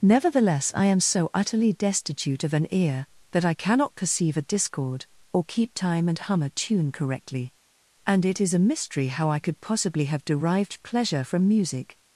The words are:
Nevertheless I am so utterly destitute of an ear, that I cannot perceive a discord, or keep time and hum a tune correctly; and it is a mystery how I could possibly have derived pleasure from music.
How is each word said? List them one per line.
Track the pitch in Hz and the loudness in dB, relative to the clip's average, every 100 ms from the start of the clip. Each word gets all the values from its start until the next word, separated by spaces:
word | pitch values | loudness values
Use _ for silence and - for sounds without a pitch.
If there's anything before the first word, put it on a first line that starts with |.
Nevertheless | 196 240 349 277 214 143 - | 6 6 4 4 2 2 -2
I | - | 0
am | 196 190 | 2 4
so | - 196 165 | 2 0 0
utterly | 180 208 220 226 | -2 -2 2 0
destitute | 180 202 196 - 147 147 135 | 2 -2 -2 -6 -6 -4 -2
of | 156 | 0
an | 151 160 | 0 0
ear, | 190 170 131 139 - _ | 0 0 -2 -8 -16 _
that | 170 | 0
I | 175 | 0
cannot | 160 185 247 285 | -2 0 2 0
perceive | - 180 - 165 | -2 -4 0 0
a | 151 | 0
discord, | 147 202 - - 131 131 - - - | -2 -2 -2 -4 -6 -6 -12 -20 -4
or | 185 | -4
keep | 170 - 233 | -2 -2 -2
time | - 180 170 170 | -2 -2 0 0
and | 165 | -2
hum | - 190 | -2 -2
a | 143 | -2
tune | - - 208 147 | -4 -2 0 0
correctly; | - 139 131 - 131 127 _ _ _ _ _ - | -2 -4 -4 -6 -8 -8 _ _ _ _ _ 0
and | 196 | 2
it | 185 185 | 2 0
is | 196 | 0
a | 175 196 | 4 2
mystery | 320 - - 131 | 2 -4 -4 -2
how | 131 156 | 0 0
I | 151 | 0
could | 170 151 | -4 -6
possibly | - 220 185 160 | -4 -2 -2 -2
have | 143 151 | -2 -2
derived | - 147 160 185 202 - | -2 -2 2 0 -2 -8
pleasure | - 240 233 143 | -4 -2 0 -2
from | 131 180 190 | -2 2 4
music. | 220 175 131 - - _ | 2 0 -4 -10 -18 _